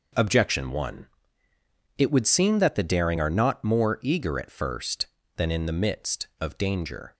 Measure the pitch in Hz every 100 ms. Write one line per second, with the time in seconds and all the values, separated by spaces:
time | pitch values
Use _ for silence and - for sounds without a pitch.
0 | _ - 107 123 104 - 67 69 64 -
1 | - _ _ _ _ _ _ _ _ -
2 | 139 143 113 - 196 214 180 - 85 87
3 | 85 82 76 90 123 - 107 113 110 110
4 | 127 170 98 67 - - 67 60 - -
5 | - _ _ - 82 82 80 82 104 -
6 | - - - _ 80 - 98 98 82 -
7 | -